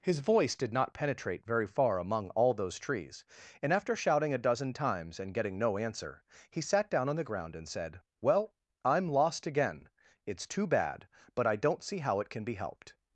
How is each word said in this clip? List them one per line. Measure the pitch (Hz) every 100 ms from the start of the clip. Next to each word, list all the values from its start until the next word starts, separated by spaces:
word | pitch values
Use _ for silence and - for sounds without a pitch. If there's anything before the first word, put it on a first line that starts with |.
His | - 156
voice | 139 220 143
did | - 123
not | 123 127
penetrate | - 147 127 104 87
very | - 117 104
far | - 127 92
among | 90 110 95
all | 110 123
those | 107 95 -
trees, | - 120 69 - _ - - -
and | 143
after | 190 -
shouting | 127 180 151 151
a | 127
dozen | 123 120 135
times | 123 139 92 82 80
and | 95
getting | 98 104 95
no | 113 98
answer, | 113 104 78 - _ - -
he | 165
sat | - 202 208
down | 151 131
on | 156
the |
ground | 156 101 82
and | 80 78
said, | 98 82 90 _ _
"Well, | 117 180 214 _ _ _
I'm | 123 160 180
lost | 139 160 -
again. | 170 143 123 76 - _ _ _
It's | - 95 -
too | -
bad, | 202 131 78 69 - - -
but | -
I | 113
don't | 107 143 -
see | - 196
how | 135 101
it | 107
can | 117
be | 107
helped." | 101 85 - - _ _